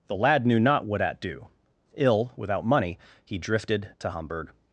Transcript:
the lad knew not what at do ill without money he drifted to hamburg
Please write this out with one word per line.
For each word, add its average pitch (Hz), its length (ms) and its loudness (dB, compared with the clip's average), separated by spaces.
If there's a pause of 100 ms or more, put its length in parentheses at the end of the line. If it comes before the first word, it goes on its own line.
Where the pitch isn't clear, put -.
the 104 80 -4
lad 127 300 2
knew 117 140 6
not 131 260 4
what 101 160 -2
at 80 200 -2
do 73 260 -10 (480)
ill 123 400 2
without 98 300 -4
money 110 320 0 (280)
he 101 120 -8
drifted 104 600 -2
to 92 120 -6
hamburg 80 400 -10 (220)